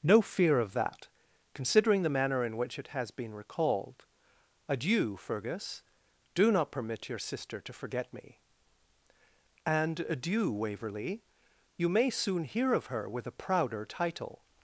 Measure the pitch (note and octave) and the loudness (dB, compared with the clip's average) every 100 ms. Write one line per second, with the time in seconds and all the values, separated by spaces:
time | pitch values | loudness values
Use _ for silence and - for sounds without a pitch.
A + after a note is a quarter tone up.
0 | D3 A3 - - E3+ C3+ G#2+ A#2+ - - | 8 6 6 2 4 6 2 0 -2 -4
1 | - _ _ _ _ - B2+ G#3+ A3 G3 | -20 _ _ _ _ -6 4 4 6 2
2 | E3 C3+ C3+ C3+ A#2 A2 A#2+ - - C#3+ | 2 2 2 2 0 -2 -4 -4 -8 -6
3 | A#2 - A2+ G#2+ - - D#3 G2+ - C3 | -6 -6 -8 -10 -10 -2 0 0 -4 -18
4 | _ _ _ _ _ _ - C3+ D#3 A3+ | _ _ _ _ _ _ -6 -2 0 2
5 | A#2+ F#2+ - A2 A2 F#3 - - _ _ | 0 -4 -4 -4 -4 -6 -8 -12 _ _
6 | _ _ _ - A3 G3 C#3+ C#3+ A2 A2+ | _ _ _ 2 4 4 0 -4 -6 -6
7 | - A2+ - C3 - G#2+ - - A#2+ B2 | -6 -8 -6 -8 -8 -10 -10 -10 -4 -4
8 | B2 A#2+ - - _ _ _ _ _ _ | -4 -12 -16 -20 _ _ _ _ _ _
9 | _ _ _ _ _ _ - D#3 D#3+ D#3+ | _ _ _ _ _ _ 0 0 0 -2
10 | - C#3 C3 G#3+ F#3+ G#2 G#2+ G#2 A2 G#2 | -4 -4 -2 0 0 0 -2 -4 -6 -6
11 | B2 G#3+ _ _ _ _ _ - E3+ G3 | -6 -6 _ _ _ _ _ -2 2 4
12 | C4 - - F#3 D3 A3 C4 G3 - A#2+ | 2 0 0 -2 -2 0 2 2 0 -4
13 | G#2 A#2+ A#2+ - - F#3 C3 G#2+ G#2+ - | -4 -6 -6 -10 0 2 2 -2 -8 -2
14 | F3 - A#2 - _ _ | -4 -2 -10 -10 _ _